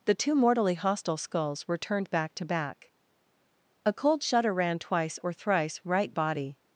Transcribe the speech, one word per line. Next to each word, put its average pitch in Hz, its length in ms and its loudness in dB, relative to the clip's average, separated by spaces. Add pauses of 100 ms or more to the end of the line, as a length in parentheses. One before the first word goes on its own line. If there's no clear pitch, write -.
the 208 100 4
two 285 180 0
mortally 240 400 4
hostile 180 440 -2
skulls 151 500 -4
were 170 100 0
turned 196 320 -4
back 160 240 -2
to - 100 -10
back! 156 480 -6 (920)
A 208 80 2
cold 294 300 2
shudder 233 280 2
ran 175 280 0
twice 160 420 -2
or 175 100 -4
thrice 170 520 -2
right 180 280 0
body. 147 480 -4 (180)